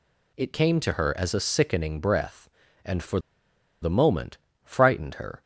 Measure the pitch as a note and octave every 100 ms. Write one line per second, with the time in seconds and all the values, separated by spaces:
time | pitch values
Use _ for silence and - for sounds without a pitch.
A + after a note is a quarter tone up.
0 | _ _ _ - B2+ - D#3+ E3 - E2
1 | D2 - F2+ G2+ - - - F2+ D#2 D#2
2 | G2+ F#2 - - _ _ _ _ - F#2
3 | - F#2+ - _ _ _ _ _ E2 F#2+
4 | D3+ D#2+ A#1+ - _ _ _ - C3 -
5 | C#2+ - - -